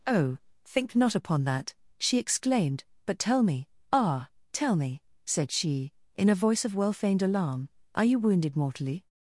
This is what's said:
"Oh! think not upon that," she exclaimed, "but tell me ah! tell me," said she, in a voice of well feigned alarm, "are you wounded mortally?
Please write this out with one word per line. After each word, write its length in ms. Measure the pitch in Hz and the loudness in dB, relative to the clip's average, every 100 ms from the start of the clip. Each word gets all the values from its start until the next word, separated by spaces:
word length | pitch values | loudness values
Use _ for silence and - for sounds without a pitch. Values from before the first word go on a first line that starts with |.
| - | 2
"Oh! 320 | 220 135 131 - - | 2 2 -4 -12 -20
think 300 | - 262 254 | -4 -4 0
not 180 | 240 247 | 2 2
upon 300 | 196 - 156 | 0 0 0
that," 320 | 135 131 - - - - | 0 -2 -6 -16 -20 -6
she 180 | - 247 | -2 -2
exclaimed, 680 | - - 262 254 151 135 - - | 0 -2 0 2 0 -2 -8 -10
"but 160 | - 190 | -8 -4
tell 240 | 202 254 | 0 2
me 240 | 214 131 135 - _ | 2 0 -6 -20 _
ah! 380 | 269 208 131 131 - _ | 2 2 -2 -6 -20 _
tell 240 | - 294 180 | -4 0 0
me," 260 | 135 131 _ - | 0 -6 _ -18
said 260 | - - 135 | -6 -4 -2
she, 400 | - 160 139 135 _ - | -2 -2 -2 -6 _ -16
in 140 | - 196 | 0 2
a 160 | 196 | 4
voice 200 | 220 226 | 2 0
of 80 | 240 | -2
well 200 | 196 202 | -2 -2
feigned 280 | 202 202 196 | 0 0 2
alarm, 480 | 190 196 160 131 135 - - - | 2 0 -2 -4 -8 -14 -8 0
"are 80 | |
you 160 | 233 254 | 2 2
wounded 340 | 214 185 156 | 2 2 2
mortally? 480 | 143 139 - 135 165 _ _ | -2 -2 -4 -6 -6 _ _